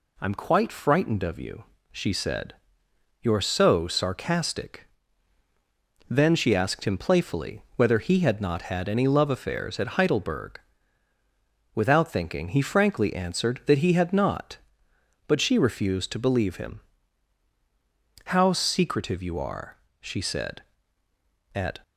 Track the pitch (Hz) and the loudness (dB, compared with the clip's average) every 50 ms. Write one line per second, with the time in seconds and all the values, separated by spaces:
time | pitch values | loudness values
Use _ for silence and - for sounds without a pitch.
0 | _ _ _ _ 98 98 101 - - - 165 190 233 - - - - 147 143 180 | _ _ _ _ -6 -6 -6 -6 -2 0 2 2 2 -2 -6 -4 2 2 2 2
1 | - - 113 95 87 85 78 - 64 53 50 - - _ _ _ _ _ - - | 2 -2 -2 -2 -2 -4 -4 -6 -10 -12 -12 -14 -18 _ _ _ _ _ -14 -6
2 | - 110 92 - - - 64 52 50 - - _ _ _ _ _ _ _ _ _ | -4 -2 -2 -2 -4 -4 -4 -4 -8 -10 -16 _ _ _ _ _ _ _ _ _
3 | _ _ _ _ - 120 107 104 - - - - 196 180 110 85 82 90 - - | _ _ _ _ 0 2 2 2 0 -2 2 4 4 4 4 4 0 -2 -4 -4
4 | 104 92 92 - - - 170 175 156 - - - - - - - - _ _ _ | -4 -4 -6 -6 -2 -2 -2 -2 -2 -4 -6 -8 -10 -10 -16 -20 -20 _ _ _
5 | _ _ _ _ _ _ _ _ _ _ _ _ _ _ _ _ _ _ _ _ | _ _ _ _ _ _ _ _ _ _ _ _ _ _ _ _ _ _ _ _
6 | _ _ 120 131 147 160 165 156 - 120 104 90 92 95 - - - 110 98 90 | _ _ 2 4 4 4 4 4 4 2 4 4 2 -2 -4 -4 -2 -4 -4 -2
7 | - - 185 180 170 - - 82 - - - 110 - _ - - 123 113 120 107 | 2 2 4 4 2 0 -6 -8 -6 -8 -12 -14 -20 _ 0 2 4 4 4 2
8 | - - 185 185 175 131 107 104 101 90 85 85 - - 92 90 90 90 107 120 | 4 2 2 4 4 2 2 2 -2 -2 -2 -4 -4 -4 -4 -4 -4 -2 -2 0
9 | 131 135 139 143 151 147 131 - - - 62 - - - - - 120 131 - - | 2 4 4 4 2 2 0 -4 -4 -6 -6 -6 -6 -8 -4 -6 -6 -2 0 0
10 | 185 180 151 104 - - 76 62 52 - - - _ _ _ _ _ _ _ _ | 2 2 2 0 -2 -4 -6 -6 -8 -12 -16 -20 _ _ _ _ _ _ _ _
11 | _ _ _ _ _ _ _ _ _ _ _ _ _ _ _ 113 107 104 147 160 | _ _ _ _ _ _ _ _ _ _ _ _ _ _ _ -2 2 4 4 4
12 | 160 - - 95 85 80 - 71 80 95 127 139 135 - - 196 202 208 196 - | 2 2 -2 -4 -4 -4 -6 -8 -8 0 0 0 0 2 2 2 2 2 2 0
13 | 107 98 - 90 90 87 90 - - 117 123 - _ - 147 143 151 180 170 175 | -2 0 0 -4 -6 -6 -6 -2 -2 -2 -4 -2 _ 2 2 4 4 2 4 2
14 | 175 170 190 196 202 156 87 - - _ - - _ _ _ _ _ _ _ _ | 2 2 2 2 2 2 0 -4 -8 _ -20 -20 _ _ _ _ _ _ _ _
15 | _ _ _ _ _ - 151 143 - - 254 233 151 113 - - 104 95 92 95 | _ _ _ _ _ 0 0 0 2 2 2 4 4 2 2 0 -2 0 0 -2
16 | - - - 110 120 131 131 123 107 92 - - 60 57 - 107 _ _ _ _ | -4 -6 -6 -2 0 2 2 2 2 0 -2 -6 -10 -10 -12 -14 _ _ _ _
17 | _ _ _ _ _ _ _ _ _ _ _ _ _ _ _ _ _ _ _ _ | _ _ _ _ _ _ _ _ _ _ _ _ _ _ _ _ _ _ _ _
18 | _ _ _ - _ - - 185 185 190 180 - - - - - 180 - - 110 | _ _ _ -20 _ -2 2 4 4 4 4 2 -2 0 2 0 0 0 0 -6
19 | 98 - 98 87 90 87 85 80 69 55 50 - - - - _ _ _ _ _ | -2 -4 -6 -4 -4 -6 -4 -4 -6 -6 -8 -8 -12 -14 -18 _ _ _ _ _
20 | - - - 104 90 - - 73 53 50 - - - _ _ _ _ _ _ _ | -16 -8 -6 -6 -4 -4 -4 -4 -6 -6 -10 -14 -20 _ _ _ _ _ _ _
21 | _ _ _ _ _ _ _ _ _ _ _ 104 92 85 - - _ _ _ | _ _ _ _ _ _ _ _ _ _ _ -4 -4 -4 -6 -8 _ _ _